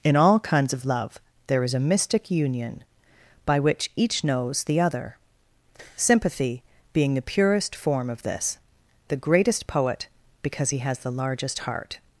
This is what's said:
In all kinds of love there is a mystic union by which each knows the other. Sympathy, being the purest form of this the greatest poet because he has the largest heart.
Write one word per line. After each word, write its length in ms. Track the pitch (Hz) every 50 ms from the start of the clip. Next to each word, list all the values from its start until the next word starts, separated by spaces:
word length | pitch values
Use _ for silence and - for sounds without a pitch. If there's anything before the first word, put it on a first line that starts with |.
| _
In 120 | 156 143
all 240 | 143 156 185 214 220
kinds 340 | - - 165 147 135 127 139
of 120 | 127 123
love 340 | 135 127 120 110 113 - - _ _ _ _ _
there 180 | - 139 127 123
is 120 | 123 127
a 40 | 127
mystic 520 | 131 151 190 202 - - - 214 - -
union 520 | 185 160 147 135 127 120 117 113 - - - _ _ _ _ _ _ _ _ _ _ _ _
by 140 | - 147 143
which 320 | 139 151 - - - - _
each 280 | - 226 226 - - -
knows 400 | 151 131 127 123 123 - - -
the 160 | - 151 165
other. 380 | 175 170 - 123 - - - _ _ _ _ _ _ _ _ _ _ _ _ - - - -
Sympathy, 680 | - - 240 240 220 - 175 - - 139 123 117 123 _ _ _ _ _ _
being 220 | _ 160 147 139 135
the 80 | 135
purest 540 | - - - 202 196 196 202 208 - - -
form 340 | - - 156 143 131 123 123
of 140 | 120 - -
this 340 | 107 - - - - - - _ _ _ _ _ _ _ _ _ _
the 80 | 147
greatest 500 | 131 - 143 165 180 196 233 220 - -
poet 400 | - - 151 131 127 - - - _ _ _ _ _ _ _
because 300 | - 143 - - 143 -
he 80 | 143 131
has 200 | 123 139 127 -
the 120 | - 127
largest 480 | 123 127 131 131 131 127 - 135 - -
heart. 400 | - - 117 - - _ - - _ _ _ _